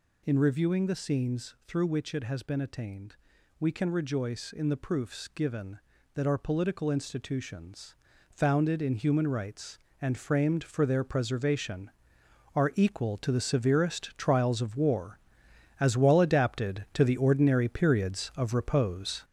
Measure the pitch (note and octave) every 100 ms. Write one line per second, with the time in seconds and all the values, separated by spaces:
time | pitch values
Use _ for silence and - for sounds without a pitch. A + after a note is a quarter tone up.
0 | _ _ - C#3 C#3+ C3+ E3 F#3 F#3+ F3+
1 | - C#3 B2 B2 - _ - E3+ F3 D#3
2 | - D3+ A2+ C3+ - C#3 C3+ - A2 G2
3 | G2+ - _ _ _ _ D#3 - F3+ F3
4 | C#3 C#3 B2 A#2+ - - D3+ C#3+ - E3
5 | A2+ - - - D3+ A2+ F#2+ G2 _ _
6 | _ - C#3 C#3+ - D#3 F3+ F#3 D3+ C#3+
7 | - C3+ - C3+ - F#2 E2+ - - _
8 | _ _ _ - D3 C#3+ D#3 D#3+ C#3+ A#2
9 | D3 D3 D#3 B2 G2+ - - - _ _
10 | C3+ B2 - C#3+ D3+ E3 - - C#3 C3
11 | C3 C3+ A#2 B2 C#3+ C#3+ - F#2 G2+ _
12 | _ _ _ _ _ D3+ C#3+ - G3+ -
13 | A2+ G#2 - B2 - C3 A#2+ C#3+ E3+ -
14 | - - - C3 B2 A2+ A#2 A#2+ D3+ G#2+
15 | F2 - _ _ _ - _ _ C#3 A#2
16 | C#3 E3 E3+ D3+ B2 - G#2 F#2+ G2+ -
17 | B2+ B2 C3+ C#3 C#3+ B2+ A#2+ - E3+ A#2
18 | F#2+ F#2+ - - A#2+ A#2+ - D3 G#2+ F2+
19 | G2 - -